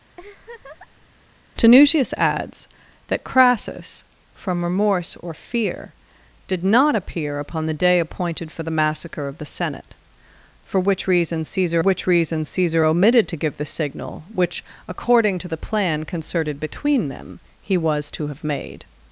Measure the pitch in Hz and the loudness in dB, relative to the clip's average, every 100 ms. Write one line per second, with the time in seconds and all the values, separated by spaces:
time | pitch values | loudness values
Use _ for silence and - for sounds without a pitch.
0 | _ - 403 403 - 466 539 622 - _ | _ -20 -18 -20 -18 -18 -16 -20 -20 _
1 | _ _ _ _ _ - 226 247 285 311 | _ _ _ _ _ 0 6 8 6 4
2 | 247 - 156 151 - - - _ _ _ | 0 0 0 -2 -6 -12 -20 _ _ _
3 | - 196 - 262 254 240 - - 170 - | -6 -6 0 4 4 2 -4 -8 -6 -8
4 | _ _ _ - - 175 175 185 208 185 | _ _ _ -10 -4 -2 0 0 2 0
5 | 170 - 175 156 - 233 208 - - _ | -2 -8 -10 -12 -6 -2 -2 -4 -10 _
6 | _ _ _ _ - 180 185 226 294 233 | _ _ _ _ -6 0 4 4 4 2
7 | - 170 147 143 147 165 156 156 180 180 | -2 -4 -4 -4 -4 -2 -2 2 4 4
8 | 160 - 175 160 160 - 160 160 156 156 | 0 -4 -4 -4 -8 -6 -4 0 0 0
9 | 165 - 139 139 147 - 165 - - - | -4 -4 -6 -6 -8 -4 -4 -4 -12 -20
10 | _ _ - - - _ - 190 185 190 | _ _ -20 -20 -20 _ -2 0 0 0
11 | - 180 165 160 156 - 180 165 180 185 | 2 2 2 -2 -2 0 2 2 2 2
12 | - 175 165 160 156 - 175 165 156 170 | 2 2 2 -2 -2 0 2 4 4 6
13 | 202 240 185 151 156 - 151 - 147 151 | 6 4 2 -2 -4 -2 -4 -2 -2 -4
14 | 135 95 160 220 175 - - - - 180 | -8 -10 -6 0 0 -2 -12 -18 -12 -6
15 | - 240 214 185 175 160 - 214 185 156 | 2 4 4 0 -4 -6 -2 0 0 0
16 | 156 170 - 170 156 143 151 - 294 285 | -2 -6 -2 -2 -2 -4 -6 -2 0 2
17 | 147 - 71 - - _ - 185 160 151 | 0 -6 -12 -16 -18 _ -2 2 2 0
18 | 147 - 147 143 151 139 67 - - _ | -2 -4 -6 -4 -4 -4 -6 -12 -18 _
19 | - | -20